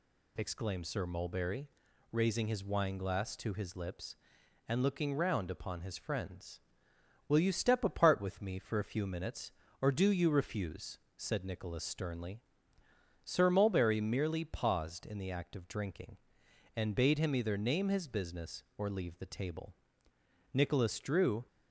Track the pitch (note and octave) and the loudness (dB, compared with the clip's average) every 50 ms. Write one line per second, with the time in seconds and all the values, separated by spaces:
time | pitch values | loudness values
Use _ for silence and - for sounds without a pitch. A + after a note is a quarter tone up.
0 | _ _ _ _ _ _ _ - G#2+ - - - A#2+ G#2+ F#2+ F2+ E2+ - - G#2 | _ _ _ _ _ _ _ -6 -6 -6 -4 -4 -2 -2 -2 -2 -4 -4 -2 -2
1 | F#2 F2 F2 E2+ F2+ F2 F2+ F#2 F2+ F2+ G2 C3 D3 - _ _ _ _ _ _ | -2 0 -2 -2 -2 -2 -2 -2 0 0 -2 -4 -6 -12 _ _ _ _ _ _
2 | _ _ - A#2 A2+ A#2 G2+ A#2 A2 G#2+ A2+ G2 G2 G2 G2+ G2+ G2 F#2+ F#2+ F#2+ | _ _ 0 2 2 4 2 0 0 0 -2 -4 -2 -2 0 0 0 0 -2 -2
3 | F#2+ F#2+ F#2 F#2 A2 - - - - A2 F#2+ G2 G2+ F2 - F#2 F2 E2+ - - | -2 0 0 0 0 -2 -8 -6 -4 -4 -4 -2 -6 -6 -6 -6 -6 -6 -6 -8
4 | - - - _ _ _ _ _ _ _ _ _ _ - A#2 B2 B2+ C#3 C3+ - | -14 -14 -16 _ _ _ _ _ _ _ _ _ _ -2 0 2 2 0 0 0
5 | D#3 C#3+ C#3 C#3 E3+ F#3 E3 A2+ F#2 F2 F2+ - - G2 F2+ E2+ E2+ F#2+ F2 - | -2 -2 0 0 0 0 0 0 0 -2 -6 -6 -4 -6 -6 -4 -6 -8 -8 -8
6 | _ - D3 B2+ F2+ D#2+ F#2 F#2 - - - - _ _ _ _ _ _ _ _ | _ -4 -4 -4 -4 -6 -10 -14 -16 -18 -20 -20 _ _ _ _ _ _ _ _
7 | _ _ _ _ _ _ D3 D#3 F3 F#3+ F#3 - - A#3+ B3+ B3 - E3+ - - | _ _ _ _ _ _ 4 4 4 4 0 2 4 4 4 4 2 -2 2 6
8 | - D#3+ C3+ - G2+ F#2 - - G#2+ F#2+ F#2 F#2+ - - A#2 G#2+ G2 - - A2 | 8 8 8 6 0 -6 -6 -6 -6 -6 -6 -6 -4 -2 -2 -2 -2 0 -2 -2
9 | G2+ G2 F#2 F2 F2+ A2+ - - - - _ _ _ _ _ _ - C#3 C3 C3 | -2 -2 -2 -4 -4 -6 -6 -8 -14 -14 _ _ _ _ _ _ 0 0 4 4
10 | F#3+ G#3 G3+ F3+ F3 D#3+ D3 C#3+ - - - G#2+ F2+ D#2 D#2 F2+ - - - _ | 4 4 4 4 4 4 4 2 2 0 -4 -4 -4 -4 -6 -8 -12 -14 -14 _
11 | _ _ _ - - - A2+ G2 F#2 F#2+ F#2 - - F2+ E2+ D#2+ - - - - | _ _ _ -12 -4 -2 -2 -2 -2 -4 -8 -6 -6 -8 -6 -6 -6 -8 -8 -6
12 | F#2+ F2 E2+ E2 E2+ F2+ G2 A2+ _ _ _ _ _ _ _ _ _ _ _ _ | -6 -6 -6 -6 -8 -8 -10 -12 _ _ _ _ _ _ _ _ _ _ _ _
13 | _ _ _ _ _ - - - F3+ F3+ F3+ F#3+ G#3 A3 G3 D3+ A#2+ A2 G#2+ G#2+ | _ _ _ _ _ -6 2 4 4 6 6 6 6 6 6 4 4 6 4 2
14 | G#2+ A2 A#2 C3 D3 D#3+ D#3+ E3 E3 - - - - A2+ G2 E2+ D#2 E2 E2+ - | 2 0 0 0 0 0 -2 -4 -4 -6 -6 0 2 2 2 2 -2 -4 -8 -12
15 | - - G#2+ G2+ G2 F#2 F2+ F2 F2 _ - F#2+ F2 _ - G#2+ G#2 G2 - - | -12 -10 -8 -6 -4 -4 -4 -4 -6 _ -10 -12 -12 _ -6 -4 -4 -4 -6 -10
16 | - - F#2+ - _ _ _ _ _ _ _ _ _ _ _ A#2 A2 A2 G2+ A#2+ | -14 -16 -16 -20 _ _ _ _ _ _ _ _ _ _ _ -2 -2 0 2 4
17 | B2+ C#3 D3+ D3 D#3+ D#3 C#3 B2+ A2 G#2+ G#2 G2+ G#2 A#2 C#3+ F3+ G3+ G3 G3 G3 | 4 4 4 4 2 0 0 0 0 0 0 0 0 0 0 0 0 0 0 -2
18 | F3 C3+ - G#2 F#2 E2+ F2 F2 E2 - - - _ _ _ - G#2 G2+ G2 G2 | -2 -2 -4 -4 -4 -2 -4 -6 -8 -8 -10 -14 _ _ _ -6 -4 -2 -2 -2
19 | F2+ F2 E2 _ F#2+ - - - G2 F2+ E2 - - - - _ _ _ _ _ | -4 -4 -6 _ -12 -12 -8 -6 -6 -6 -6 -8 -12 -14 -16 _ _ _ _ _
20 | _ _ _ _ _ _ _ _ _ _ - C3 C#3 - D3+ C#3 A#2+ A2 - - | _ _ _ _ _ _ _ _ _ _ 2 2 2 4 4 4 4 4 2 -2
21 | - - C#3+ F3+ F#3+ C3 G#2 A2+ B2+ _ _ _ _ _ | -4 0 2 4 4 4 2 0 -4 _ _ _ _ _